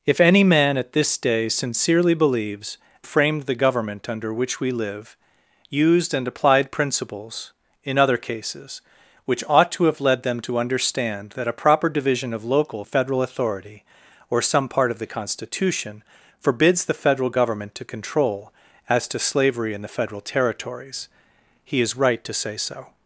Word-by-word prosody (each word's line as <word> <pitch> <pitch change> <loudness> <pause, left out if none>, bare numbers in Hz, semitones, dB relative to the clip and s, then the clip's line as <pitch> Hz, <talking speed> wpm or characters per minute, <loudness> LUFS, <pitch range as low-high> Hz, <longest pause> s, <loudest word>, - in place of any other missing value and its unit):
If 145 - +3
any 175 +3 +8
man 145 -7 +5
at 125 -1 -5
this 150 -1 +2
day 115 -1 0
sincerely 165 - +2
believes 110 -10 -1 0.2
"framed 150 -1 +1
the 135 - -2
government 120 -5 -1
under 110 -1 -5
which 125 +2 -3
we 130 -1 -2
live," 105 -2 -7 0.5
used 165 +2 +3
and 125 -2 -3
applied 135 +1 +3
principles, 115 -7 -4 0.3
in 135 0 -1
other 130 -3 +5
cases, 115 -3 -9 0.4
which - - -2
ought 175 +1 +6
to 175 - -1
have 155 -3 +2
led 130 -2 +2
them 120 -2 -2
to 120 +1 -5
understand 120 -4 -2
that 125 -2 -5
a 115 - -1
proper 155 +2 +3
division 135 -5 -1
of 110 -1 -7
local 130 -4 -1
Federal 130 +4 -1
authority, 105 -5 -5 0.4
or 120 0 0
some 140 -3 +2
part 130 0 +1
of 115 - -6
the 110 - -7
Constitution, 110 - -4 0.4
forbids 160 +7 +3
the - - -1
Federal 135 -3 +1
Government 115 -4 -2
to - - -9
control 110 -3 -3 0.4
as - - +1
to - - -6
slavery 125 -6 +1
in 100 0 -9
the 105 - -10
Federal 105 -1 -5
Territories, 125 +2 -4 0.6
he 135 - -1
is 115 0 0
right 130 -4 +1
to - - -8
say - - -3
so. - - -6
125 Hz, 165 wpm, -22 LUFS, 115-140 Hz, 0.6 s, any